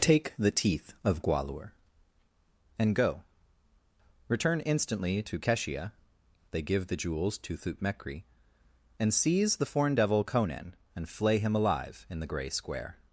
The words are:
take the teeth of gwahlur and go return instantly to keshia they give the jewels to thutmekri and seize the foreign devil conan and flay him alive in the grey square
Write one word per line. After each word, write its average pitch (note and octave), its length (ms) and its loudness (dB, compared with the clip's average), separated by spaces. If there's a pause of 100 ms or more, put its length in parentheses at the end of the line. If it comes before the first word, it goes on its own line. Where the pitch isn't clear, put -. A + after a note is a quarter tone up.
take D#3 380 4
the G#2 100 6
teeth - 440 0 (100)
of F2 180 2
gwahlur C#2+ 500 -2 (1080)
and G#2+ 160 2
go G#2 280 2 (1040)
return D#3+ 320 0
instantly G#2 640 0
to - 140 -6
keshia D#2+ 540 -2 (600)
they E2+ 100 -2
give F#2 260 0
the F#2 80 -2
jewels E2 440 -2
to - 180 -8
thutmekri F2+ 680 -6 (760)
and A2 160 2
seize F#3+ 440 2
the C#3+ 80 0
foreign C#3+ 300 0
devil G#2+ 280 4
conan F2+ 540 -2 (180)
and E2+ 140 -6
flay G#2+ 300 2
him G#2+ 140 0
alive F#2 560 0
in E2 120 -6
the D#2 60 -4
grey C#2 220 -4
square - 500 -8 (140)